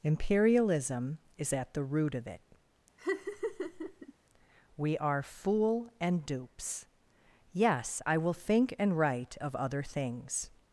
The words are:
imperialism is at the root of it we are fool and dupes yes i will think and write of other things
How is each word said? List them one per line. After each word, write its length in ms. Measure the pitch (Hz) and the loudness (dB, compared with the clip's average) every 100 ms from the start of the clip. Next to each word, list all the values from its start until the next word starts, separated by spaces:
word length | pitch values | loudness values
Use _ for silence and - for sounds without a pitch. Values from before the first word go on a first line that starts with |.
imperialism 1160 | 151 156 - 202 220 240 220 156 131 123 127 156 _ - | 0 2 4 6 6 6 4 2 0 -4 -4 -6 _ -8
is 160 | 147 | -2
at 200 | 135 127 | -2 -2
the 100 | 151 | -4
root 320 | 135 151 151 | -2 0 0
of 100 | 127 | -2
it 160 | 113 87 _ - _ _ _ _ - - - 403 415 - 339 - 320 - - _ _ _ _ - _ - | -8 -14 _ -20 _ _ _ _ -4 -4 -6 -6 -6 -6 -10 -8 -12 -12 -20 _ _ _ _ -20 _ -4
we 220 | 151 156 | -2 0
are 240 | 151 143 | 0 -2
fool 640 | - - 196 214 220 233 233 _ | -4 -6 0 2 2 0 -4 _
and 260 | 175 175 147 | 0 0 -2
dupes 580 | 131 127 - - - - _ _ _ _ _ _ | -6 -6 -12 -10 -10 -12 _ _ _ _ _ _
yes 500 | 175 226 135 - - | 2 4 2 -2 -6
i 120 | - 160 | 0 2
will 160 | 165 | 2
think 420 | 170 - 220 254 - | -2 2 4 4 2
and 200 | 202 165 | 0 4
write 380 | 151 123 127 - | 2 2 -6 -6
of 140 | 143 | -6
other 280 | 131 131 139 | -2 -2 -2
things 680 | 143 147 131 120 - - - - _ | -4 -4 -4 -6 -6 -8 -8 -16 _